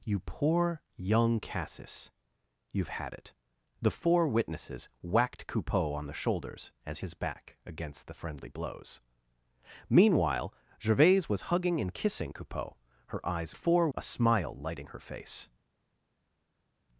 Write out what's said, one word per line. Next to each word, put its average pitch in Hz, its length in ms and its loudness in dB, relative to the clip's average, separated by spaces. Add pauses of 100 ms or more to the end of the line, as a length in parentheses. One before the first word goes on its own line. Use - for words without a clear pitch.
You 101 160 0
poor 170 640 0 (140)
Young 113 440 2
Cassis, - 680 -8 (640)
you've - 300 -2
had 69 120 -6
it." - 200 -16 (500)
The 110 80 6
four 170 360 4
witnesses 82 640 -2 (140)
whacked 110 420 0
Coupeau 90 480 0
on 73 140 -4
the 73 60 -8
shoulders - 580 -4 (160)
as 76 120 -6
his 85 160 -6
back - 500 -6
against 78 400 -8
the 71 80 -12
friendly 73 360 -8
blows. - 500 -8 (880)
Meanwhile 95 680 6 (260)
Gervaise 156 480 4
was - 240 -2
hugging 175 320 0
and 92 140 -2
kissing - 380 -4
Coupeau, - 480 -8 (300)
her - 180 -6
eyes 170 300 -2
four, 170 420 2
a - 80 -4
smile 104 540 2
lighting 76 320 -6
her - 120 -14
face. - 500 -10 (1500)